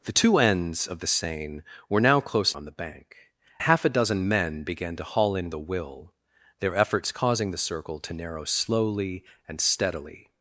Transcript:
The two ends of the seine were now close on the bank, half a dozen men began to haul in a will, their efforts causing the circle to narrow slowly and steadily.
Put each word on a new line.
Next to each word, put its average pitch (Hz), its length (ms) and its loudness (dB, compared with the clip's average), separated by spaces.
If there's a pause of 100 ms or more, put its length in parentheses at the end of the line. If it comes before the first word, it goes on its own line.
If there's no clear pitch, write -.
The - 80 -4
two 220 260 4
ends 90 500 4
of 87 120 -8
the - 80 -4
seine 78 540 -2 (280)
were 104 100 4
now 139 220 6
close - 320 0
on 73 140 -8
the 73 60 -12
bank, - 440 -12 (460)
half 165 240 2
a 156 40 4
dozen 107 380 2
men 82 380 0
began 85 320 -6
to 87 80 -8
haul 104 320 2
in 87 160 -4
a 78 60 -6
will, 78 520 -8 (480)
their 92 160 -2
efforts 104 360 2
causing 110 400 0
the 85 120 -2
circle 78 360 -4
to - 160 -8
narrow 82 300 -8
slowly 101 800 -2 (220)
and 78 140 -8
steadily. 80 800 -2